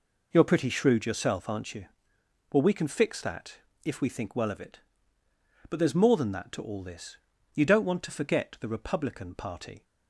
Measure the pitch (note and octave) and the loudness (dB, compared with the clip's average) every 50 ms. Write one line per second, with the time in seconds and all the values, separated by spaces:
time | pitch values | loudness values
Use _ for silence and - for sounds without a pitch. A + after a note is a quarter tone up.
0 | _ _ _ _ _ _ - E3 D#3+ - F3+ D#3 - B2 - - - C#3+ B2 A2 | _ _ _ _ _ _ 6 6 6 8 4 2 2 -2 -4 2 4 4 4 4
1 | - A#2 G#2+ - - C3 G2+ F2+ - - G#2+ G#2+ A2 - - A2 F#2 _ _ _ | 2 -2 -6 -2 0 0 0 0 -4 -6 -6 -6 -8 -10 -12 -14 -14 _ _ _
2 | _ _ _ _ _ _ _ _ _ _ - C#3+ C3 G3+ G3+ - F3 C#3+ - - | _ _ _ _ _ _ _ _ _ _ 0 4 4 4 2 2 -4 -4 2 0
3 | A3+ - - - - F#2+ F2 - - - - - _ _ _ _ _ D#3+ - - | 0 0 0 -8 -8 -8 -8 -8 -14 -16 -20 -20 _ _ _ _ _ -8 -4 -2
4 | C#3+ B2 - - A2+ G2 - A#2+ A2+ G#2+ F#2+ F2 F#2 - - - _ _ _ _ | -4 -4 -2 -6 -8 -6 -4 -4 -2 -2 -4 -8 -12 -18 -18 -20 _ _ _ _
5 | _ _ _ _ _ _ _ _ _ _ _ _ _ - - D3+ E3+ D#3 - E3+ | _ _ _ _ _ _ _ _ _ _ _ _ _ -8 -2 0 0 2 4 4
6 | G3+ A#3+ A#3+ E3 C3 G#2 F#2+ F2+ - - - - - - G2+ G2 F#2 F2+ E2+ E2+ | 6 6 6 4 2 -4 -4 -6 -10 -10 -12 -12 -10 -8 -8 -8 -10 -12 -14 -14
7 | - - - _ _ _ _ _ _ _ _ D3 D3 C#3+ G3+ A3 G3+ F#3 F3+ F3 | -16 -20 -20 _ _ _ _ _ _ _ _ 0 4 4 4 4 4 0 -2 -4
8 | - - - - D3 - E3+ C#3 - _ - _ - G#2+ A2+ A2 _ - - F3 | -6 -10 -8 -8 -2 0 0 -2 -2 _ -12 _ -8 -6 -6 -8 _ -4 -4 -2
9 | D3 A#2+ - - F#2+ F2+ F2 - - G2+ F2 E2+ - - G2+ - _ _ _ _ | -2 -4 -6 -8 -14 -12 -12 -10 -10 -10 -10 -10 -14 -16 -16 -18 _ _ _ _
10 | _ | _